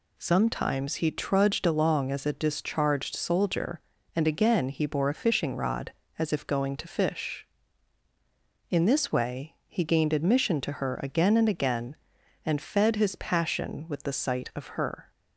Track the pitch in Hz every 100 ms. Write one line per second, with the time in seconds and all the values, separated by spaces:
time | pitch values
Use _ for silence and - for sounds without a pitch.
0 | _ _ - 175 226 - - 135 139 -
1 | 160 156 - 196 202 202 175 156 160 151
2 | 135 139 147 143 156 147 - - 151 143
3 | - - - 175 202 - - - _ _
4 | _ - 156 156 220 220 131 139 147 143
5 | 139 151 233 - 143 123 127 123 147 -
6 | _ - 160 147 - 139 139 139 - -
7 | 190 - - - - _ _ _ _ _
8 | _ _ _ _ _ _ _ 175 175 294
9 | - 139 120 127 147 _ _ - 160 165
10 | 156 151 170 254 - 151 143 143 131 127
11 | 139 160 180 226 220 185 131 120 120 -
12 | _ _ _ _ - 147 - 202 220 220
13 | 202 - - 170 165 - - - 165 147
14 | 143 - - 127 131 - - - 143 -
15 | - _ _